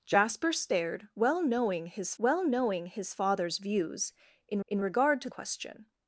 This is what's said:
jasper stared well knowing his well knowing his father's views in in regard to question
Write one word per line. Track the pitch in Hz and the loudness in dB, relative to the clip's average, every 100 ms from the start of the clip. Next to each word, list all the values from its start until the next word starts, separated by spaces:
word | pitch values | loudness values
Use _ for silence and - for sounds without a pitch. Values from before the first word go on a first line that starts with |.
jasper | - 202 220 - 330 | 4 4 4 2 0
stared | 320 - 190 165 170 208 - | 0 0 0 0 -6 -12 0
well | 233 339 | 2 2
knowing | 311 233 233 175 170 | 0 2 0 0 -4
his | 214 180 - | -8 -8 0
well | 233 339 | 0 2
knowing | 349 247 247 185 180 | 2 2 0 -2 -6
his | - 190 | -8 -10
father's | - 196 196 175 165 | -2 0 2 0 -4
views | 196 208 165 - - _ - _ _ | -2 0 0 -4 -8 _ -20 _ _
in | 208 - | -4 -2
in | 202 | -2
regard | 196 240 285 285 | 0 2 2 2
to | 254 | -4
question | - - - - - - _ | -10 -10 -10 -10 -14 -20 _